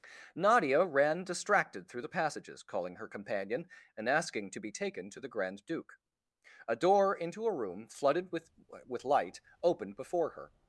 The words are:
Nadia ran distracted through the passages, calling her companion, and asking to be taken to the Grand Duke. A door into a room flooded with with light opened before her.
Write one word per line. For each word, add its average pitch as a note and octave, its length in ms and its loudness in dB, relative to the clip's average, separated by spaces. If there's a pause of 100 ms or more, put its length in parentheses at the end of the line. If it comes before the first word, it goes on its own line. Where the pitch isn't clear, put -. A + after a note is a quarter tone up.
(340)
Nadia F3 500 6
ran D#3 380 2
distracted F3 640 0
through - 140 -8
the - 80 -10
passages, A2 540 -4
calling F2+ 340 -4
her G#2 120 -12
companion, G#2+ 600 -6 (300)
and A2 100 -2
asking B2 440 0
to A2+ 80 -8
be G#2+ 120 -10
taken G#2 380 -8
to - 100 -16
the B2+ 80 -12
Grand G2+ 380 -6
Duke. - 320 -8 (680)
A A#2 100 0
door G3 380 4
into E3+ 320 -6
a A3 80 0
room G#2+ 340 -6
flooded D#3+ 440 0
with E3 180 -6 (360)
with B2 180 -6
light A#2 380 0 (200)
opened G#2 340 0
before D3 340 -2
her. - 220 -14 (160)